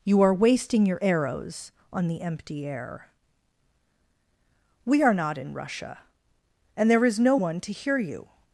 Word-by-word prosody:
'You 200 -1 +4
are 190 -1 +6
wasting 230 +1 +3
your 180 -2 -2
arrows 165 -4 -3 0.2
on 185 -3 -3
the 165 +1 -5
empty 155 -4 -8
air.... 140 -2 -11 1.8
We 290 +4 +3
are 245 -4 +6
not 155 -6 -3
in 75 - -11
Russia, 70 +1 -11 0.8
and 215 +1 +2
there 230 +1 +5
is 230 -3 +2
no 260 +3 +5
one 175 -9 -1
to 205 - -8
hear 275 +6 -2
you. 240 - -7
195 Hz, 155 wpm, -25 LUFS, 165-235 Hz, 1.8 s, are